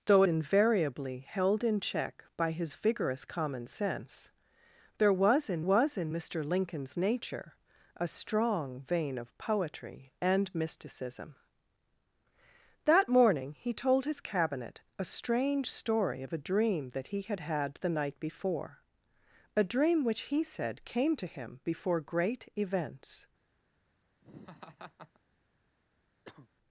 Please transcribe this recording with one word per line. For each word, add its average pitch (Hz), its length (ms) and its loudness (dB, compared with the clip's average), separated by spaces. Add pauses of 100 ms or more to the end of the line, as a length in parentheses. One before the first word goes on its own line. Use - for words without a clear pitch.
Though 196 200 8
invariably 160 920 2
held 196 440 0
in 214 160 2
check - 440 -4 (120)
by 165 160 0
his 160 240 -4
vigorous 170 480 0
common 139 420 -4
sense, 143 640 -6 (680)
there 208 140 6
was 202 380 4
in 165 160 -2
was 202 380 2
in 160 160 -2
Mister 165 320 -4
Lincoln's 165 520 -2
nature 185 580 -2 (420)
a 170 100 -2
strong 175 720 -2
vein 143 380 0
of 120 180 -10
poetry 151 840 -4
and 190 340 2
mysticism. 143 800 -6 (1500)
That 339 240 6
morning 180 500 4
he 240 140 -4
told 262 320 2
his 294 160 -4
cabinet 156 600 -2 (160)
a 185 80 -4
strange 269 640 -2
story 185 540 0
of 135 100 -6
a 151 100 -6
dream 185 480 0
that 131 180 -4
he 202 140 -2
had 196 180 -6
had 147 340 -2
the - 140 -2
night 151 300 -2
before 156 600 -6 (760)
a 214 80 4
dream 294 400 2
which 226 300 -2
he 302 100 2
said 117 400 -4
came 294 320 0
to 180 120 -6
him 131 360 -10
before 170 380 0
great 170 560 -2
events. 175 680 -4 (3500)